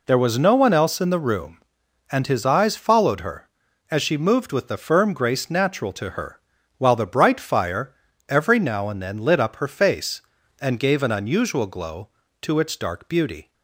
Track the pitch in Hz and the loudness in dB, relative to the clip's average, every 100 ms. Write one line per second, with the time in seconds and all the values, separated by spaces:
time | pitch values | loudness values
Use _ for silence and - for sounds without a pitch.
0 | - 127 123 117 175 254 262 160 160 - | 2 2 2 2 4 4 4 4 2 0
1 | 180 180 135 101 73 82 _ _ _ _ | -2 0 0 -2 -4 -18 _ _ _ _
2 | _ 135 131 131 135 156 214 - - 226 | _ -4 0 0 2 2 2 -2 2 4
3 | 180 98 101 71 _ _ _ _ _ 151 | 4 0 -6 -10 _ _ _ _ _ -4
4 | - 151 165 247 - 131 - 104 - 165 | -2 -2 2 0 0 -6 -4 -10 2 2
5 | 214 151 120 131 - 170 190 - 104 - | 2 0 -2 -2 -4 -2 -2 -2 -8 -6
6 | 98 - 73 - _ _ _ _ 127 117 | -10 -8 -12 -14 _ _ _ _ 2 2
7 | 101 127 202 269 - 117 87 95 135 _ | 0 2 2 2 -2 -2 0 -6 -8 _
8 | _ _ - 143 156 233 156 104 101 101 | _ _ -2 0 2 2 2 -2 -4 -6
9 | 92 107 117 170 113 - 139 - 196 87 | -8 -4 0 2 0 -4 -10 0 0 0
10 | - - _ _ _ _ 135 117 135 143 | -6 -10 _ _ _ _ -4 0 0 2
11 | 131 104 101 180 247 147 101 90 82 80 | 0 -2 0 0 0 -2 -4 -6 -8 -10
12 | - _ _ _ - 156 156 - 95 87 | -14 _ _ _ -4 -2 -2 -4 -6 -6
13 | - 170 147 76 - _ | -4 -2 -2 -6 -18 _